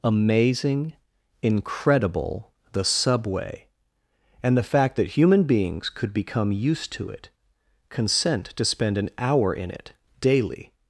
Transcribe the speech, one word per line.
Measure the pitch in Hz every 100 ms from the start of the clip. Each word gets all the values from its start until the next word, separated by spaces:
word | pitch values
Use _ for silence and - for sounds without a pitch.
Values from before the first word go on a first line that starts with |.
Amazing, | 117 110 107 113 123 127 143 139 156 - _ _ _ _
incredible, | 113 107 - - 147 139 98 85 - - - _ _
the | 95
Subway, | 95 - 131 123 110 92 - - _ _ _ _ _ _ _ _
and | 127 127
the |
fact | 110 143 135
that | - 98
human | - 170 196
beings | 151 117 90 82 -
could | - 107
become | 104 98 120 104
used | 101 127 160 -
to | - 98
it, | 98 - _ _ _ _ _ _
consent | - 117 - 170 123 -
to | -
spend | 113 - 110 101
an | 101 -
hour | 123 143 98
in | - 90
it | - - _ _ _
daily. | 135 135 101 - - _